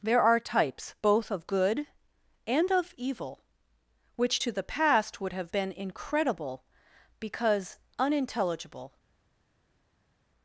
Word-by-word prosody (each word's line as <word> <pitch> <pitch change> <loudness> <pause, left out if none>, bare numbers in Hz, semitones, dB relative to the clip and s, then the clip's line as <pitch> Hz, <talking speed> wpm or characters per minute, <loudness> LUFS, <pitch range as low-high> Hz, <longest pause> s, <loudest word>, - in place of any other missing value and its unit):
There 235 +3 +5
are 230 +1 +7
types 135 - -1
both 210 +1 +4
of 190 -6 -5
good 200 +9 +1 0.6
and 320 +10 +2
of 360 -1 +1
evil 255 +1 -6 0.7
which 245 +1 +2
to 240 - -1
the 195 -2 -3
past 225 -4 +2
would 190 -1 -4
have 180 -1 -7
been 195 -2 -1
incredible 190 - -3 0.6
because 215 -3 -1 0.2
unintelligible. 225 - -1
220 Hz, 110 wpm, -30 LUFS, 190-255 Hz, 0.7 s, are